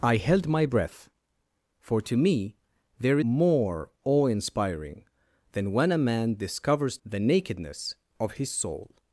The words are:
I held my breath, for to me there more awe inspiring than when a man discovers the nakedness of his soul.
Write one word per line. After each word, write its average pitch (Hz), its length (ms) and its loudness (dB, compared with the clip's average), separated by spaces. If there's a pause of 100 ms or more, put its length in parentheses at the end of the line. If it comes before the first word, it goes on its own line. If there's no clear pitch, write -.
I 117 140 2
held 165 300 2
my 156 180 2
breath, 120 460 -2 (720)
for 110 200 0
to 120 140 -4
me 123 400 0 (420)
there 135 220 2
more 120 720 2 (120)
awe 143 240 4
inspiring 95 800 -2 (480)
than 101 200 -2
when 156 200 2
a 165 60 2
man 117 360 2
discovers 135 720 -2
the 101 140 -6
nakedness 107 760 -2 (240)
of 107 140 -4
his 135 180 -6
soul. - 400 -6 (220)